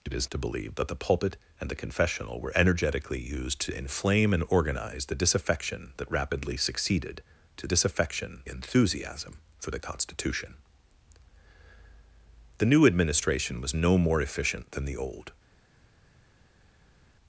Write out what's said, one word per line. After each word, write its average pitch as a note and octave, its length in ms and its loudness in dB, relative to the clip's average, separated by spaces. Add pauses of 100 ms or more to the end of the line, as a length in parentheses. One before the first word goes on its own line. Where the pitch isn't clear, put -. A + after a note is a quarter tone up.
It - 80 -6
is B1 160 -4
to - 80 -6
believe A#1 380 -4
that B1+ 120 -2
the - 60 -6
pulpit - 420 0 (240)
and D#2+ 100 -6
the - 40 -4
confessional - 640 -2
were B1+ 160 -4
energetically D#2+ 640 2
used B1+ 420 -4
to - 140 -4
inflame G2 560 2
and E2 160 2
organize C#2 580 0
the - 100 -4
disaffection - 800 0
that C#2 140 -8
rapidly C#2 460 -2
succeeded - 680 -2 (340)
to - 100 -10
disaffection - 800 -2
enthusiasm - 920 -2 (200)
for - 120 -8
the - 100 -6
Constitution. - 760 -6 (2000)
The G#2+ 80 4
new D3 200 8
administration D2+ 760 2
was C2 140 -4
no E2+ 240 6
more D#2+ 240 4
efficient - 500 -4
than C#2+ 140 -4
the C#2 100 -6
old. A#1+ 380 -8 (1900)